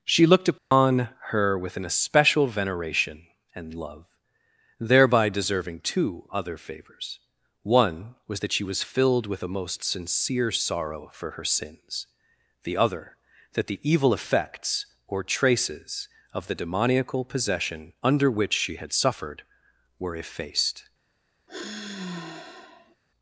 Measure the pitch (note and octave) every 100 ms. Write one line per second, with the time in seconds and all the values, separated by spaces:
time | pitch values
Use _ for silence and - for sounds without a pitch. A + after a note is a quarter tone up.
0 | - - E3 F3+ F3+ D#3 _ C3+ C3 B2+
1 | A#2 - - A2 G2+ G2 F2+ - F2+ -
2 | - D3 D3+ D#3 C3+ G#2 G2 F2+ E2 D2+
3 | - D2+ E2 _ _ F2+ E2 E2 D#2 D2
4 | E2+ _ _ _ _ _ _ _ A2+ C3
5 | C3+ A#2 G#2+ G2 F#2+ G2 F2 E2 - F#3+
6 | C3 F2 - G2+ F2 D#2+ - D#2 - _
7 | - - _ _ _ _ G#2 B2 G2+ D#2+
8 | A2 - - G2+ G#2 - G2 F#2+ - -
9 | C3 B2 G#2 G2 F2+ F#2+ F2+ - - F#2
10 | E2+ - - B2 A#2 - - F2 D#2 D2+
11 | C#2+ - D#2+ D#2 D2+ - D#2 D#2 _ -
12 | - _ _ _ _ _ - F2+ A2+ F2
13 | - _ _ _ _ - - G2+ D3 D#3+
14 | C3+ G2 - A2+ D2+ - - - - _
15 | _ G2 F#2 - C3 A#2+ - D2+ - -
16 | - _ _ G#2+ F#2 F#2 E2+ F2+ B2 B2+
17 | C3 C3 B2 C3+ G#2+ F2+ - D#2+ D#2 _
18 | B2+ C#3+ C#3 G#2+ G2+ - - D#2 D#2 -
19 | C3+ - D2+ D2 - _ _ _ _ _
20 | F2+ E2 - - D2+ - - - _ _
21 | _ _ _ _ _ - G#3 G#3+ G#3 G3
22 | F#3 F3 E3 D#3+ - - - - _ _
23 | _ _